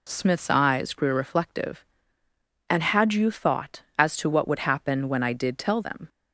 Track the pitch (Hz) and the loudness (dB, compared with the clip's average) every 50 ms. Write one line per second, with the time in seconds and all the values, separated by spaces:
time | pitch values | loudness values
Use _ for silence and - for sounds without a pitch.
0 | _ - - - - 190 175 165 - - - 135 143 139 131 131 - - - - | _ -10 -10 0 2 0 0 2 0 2 2 4 4 4 2 0 -2 -6 -4 -2
1 | 147 139 131 131 135 - - 170 170 _ _ - - - - - _ _ _ _ | -2 0 0 -2 -4 0 -2 -2 -2 _ _ -8 -6 -6 -8 -14 _ _ _ _
2 | _ _ _ _ _ _ _ _ _ _ _ _ _ _ 180 170 160 - - 208 | _ _ _ _ _ _ _ _ _ _ _ _ _ _ 0 0 0 2 2 2
3 | 220 220 208 208 214 220 214 - - 165 131 135 139 - - - _ _ _ - | 2 2 2 0 0 0 -2 0 0 0 0 0 -4 -8 -14 -20 _ _ _ 2
4 | 151 156 - - - 156 151 151 - - 147 139 - 147 135 143 _ 147 135 135 | 2 2 2 -2 -2 0 0 0 0 0 -4 -2 0 -2 -2 -2 _ -2 -2 0
5 | 135 131 135 127 123 120 123 123 131 127 127 - - - 208 233 196 - - - | 0 0 0 0 0 0 -2 -2 -2 -4 -4 -2 -2 0 0 0 -2 -6 -10 -12
6 | 160 - _ _ _ _ | -14 -18 _ _ _ _